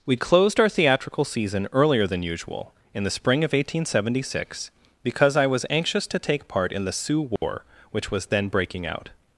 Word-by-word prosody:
We 130 Hz, -3 st, +1 dB
closed 190 Hz, -, +4 dB
our 220 Hz, -2 st, +7 dB
theatrical 150 Hz, -7 st, +2 dB
season 105 Hz, -6 st, -3 dB
earlier 135 Hz, -6 st, +4 dB
than 90 Hz, -2 st, -4 dB
usual 85 Hz, -1 st, -8 dB, 0.2 s
in 100 Hz, -, -5 dB
the 95 Hz, -, -2 dB
spring 130 Hz, +8 st, +1 dB
of 155 Hz, -4 st, -1 dB
eighteen 150 Hz, +4 st, 0 dB
seventy 130 Hz, 0 st, -1 dB
six, -, -, -8 dB, 0.3 s
because 140 Hz, +3 st, +3 dB
I 140 Hz, -2 st, +5 dB
was 130 Hz, -3 st, 0 dB
anxious 170 Hz, +7 st, 0 dB
to 185 Hz, -, -3 dB
take 150 Hz, -5 st, -2 dB
part 90 Hz, -2 st, -1 dB
in 100 Hz, 0 st, -4 dB
the 95 Hz, -, -4 dB
Sioux 150 Hz, +1 st, -1 dB
war 120 Hz, -10 st, -5 dB, 0.3 s
which -, -, -4 dB
was -, -, -4 dB
then 100 Hz, -2 st, 0 dB
breaking 90 Hz, -2 st, -3 dB
out. 80 Hz, -, -8 dB
130 Hz, 200 wpm, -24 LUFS, 100-150 Hz, 0.3 s, our